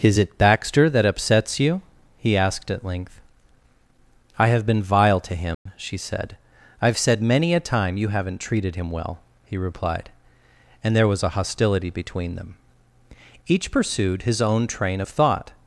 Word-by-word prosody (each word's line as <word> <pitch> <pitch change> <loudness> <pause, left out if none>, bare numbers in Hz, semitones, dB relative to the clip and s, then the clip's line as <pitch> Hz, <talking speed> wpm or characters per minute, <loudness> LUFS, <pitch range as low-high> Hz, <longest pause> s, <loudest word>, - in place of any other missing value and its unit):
"Is 105 -1 +5
it 100 -4 +1
Baxter 110 +8 +5
that 120 -8 +3
upsets 110 +3 +2
you?" 165 +7 +2 0.3
he 110 -4 +1
asked 95 0 -1
at - - -5
length. 90 0 -9 1.2
"I 110 +2 +5
have 115 -1 +3
been 110 -1 +1
vile 100 0 +4
to 90 0 -8
him!" 85 +3 -8
she - - -8
said. - - -8 0.4
"I've 115 0 +2
said 115 -3 +3
many 140 +9 +3
a 170 - +4
time 105 - -2
you 110 +1 -1
haven't 95 -3 -4
treated 95 -6 -3
him 90 -2 -6
well," 85 +1 -8 0.2
he 95 - -8
replied. 90 -2 -5 0.7
And 110 0 0
there 110 -1 +6
was 100 -1 0
a - - -2
hostility 95 -1 0
between 85 0 -7
them. - - -14 0.9
Each 180 +2 +1
pursued 100 - 0
his 120 -2 -1
own 115 +1 +1
train 95 -2 -3
of 95 - -5
thought. 150 0 +1
105 Hz, 170 wpm, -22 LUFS, 95-115 Hz, 1.2 s, there